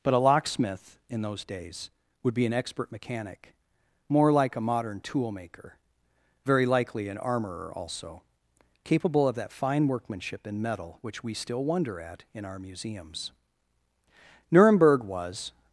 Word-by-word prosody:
But 135 - +2
a 125 - +6
locksmith, 125 -7 +2
in 115 -3 -5
those 105 -1 -6
days, 85 -4 -11 0.3
would 125 - +1
be 125 +1 +2
an 115 - -1
expert 125 0 -4
mechanic, 110 -3 -10 0.6
more 150 +1 +6
like 140 -4 +4
a 120 - -5
modern 115 -3 -2
toolmaker; 100 - -6 0.7
very 135 -1 +5
likely 120 -5 0
an 100 - -8
armorer 110 -8 -4
also; - - -10 0.6
capable 160 -3 +3
of 125 - 0
that 120 - -7
fine 140 +2 +1
workmanship 110 -5 -6
in 105 +1 -6
metal 100 -7 -6
which 110 -4 -10
we 115 -2 -6
still 120 +5 -5
wonder 165 - -1
at 85 +1 -14
in 105 -3 -11
our 95 0 -11
museums. 95 - -10 1.2
Nuremberg 170 - +9
was 90 - -7
115 Hz, 145 wpm, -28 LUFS, 100-130 Hz, 1.2 s, Nuremberg